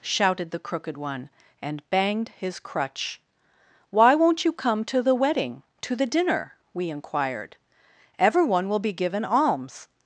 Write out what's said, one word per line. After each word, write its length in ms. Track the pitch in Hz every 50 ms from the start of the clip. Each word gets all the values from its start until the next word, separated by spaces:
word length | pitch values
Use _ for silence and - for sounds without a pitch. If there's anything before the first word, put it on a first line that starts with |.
shouted 500 | - - - - 208 190 185 180 175 165
the 80 | 170 170
Crooked 380 | - - 180 160 - 165 143
One, 320 | 143 147 143 139 127 127 - _ _ _ _ _ _
and 260 | - 147 151 147 _ _
banged 400 | 190 185 190 202 208 220 226 -
his 300 | - _ 196 185 180 -
crutch. 640 | _ - - 165 139 135 _ - - - - - _ _ _ _ _ _ _ _ _ _ _ _ _ _
"Why 260 | - 208 226 247 285
won't 280 | 311 330 339 330 339 -
you 80 | 330
come 320 | 320 - - 254 220 214 220
to 160 | - - 254
the 140 | 233 262 262
wedding, 480 | 240 269 285 320 277 156 123 120 135 _ _ _ _
to 140 | - - 247
the 100 | 226 269
dinner?" 480 | 240 - 320 359 359 214 117 - - - _ _ _ _
we 160 | 175 180 170
inquired. 680 | 151 143 - - - 147 139 131 127 107 104 - - _ _ _ _ _ _ _ _ _ _ _ _
"Everyone 500 | - 185 214 269 359 349 254 196 175 185
will 120 | 196 208 214
be 140 | 202 220 185
given 300 | 165 180 175 180 208 220
alms." 640 | - 208 262 311 269 165 131 127 131 - - - _ _ _ _